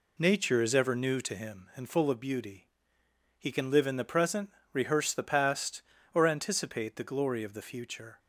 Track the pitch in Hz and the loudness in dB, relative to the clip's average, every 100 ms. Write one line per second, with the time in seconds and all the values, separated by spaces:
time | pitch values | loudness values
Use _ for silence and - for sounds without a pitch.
0 | _ - 170 208 - 120 113 135 127 123 | _ 0 4 4 4 2 6 4 4 0
1 | 131 131 - 98 110 95 92 - 123 170 | 0 -2 -4 -8 -10 -12 -18 -14 -2 0
2 | 147 120 135 131 107 98 _ _ _ _ | 2 0 -4 -6 -6 -16 _ _ _ _
3 | _ _ _ _ 147 143 131 147 135 131 | _ _ _ _ -4 -4 4 4 4 -2
4 | 120 165 170 214 202 _ _ 135 123 151 | 0 0 2 -2 -6 _ _ -2 2 2
5 | - - 117 147 139 139 - - _ _ | 0 -4 0 2 2 0 -6 -10 _ _
6 | _ 175 160 151 - 190 156 - 110 - | _ 2 4 2 -2 -4 -4 -6 -6 -8
7 | 120 135 139 120 107 104 - 123 120 - | -6 -2 0 -2 -6 -10 -10 -10 -10 -12
8 | 113 110 | -14 -20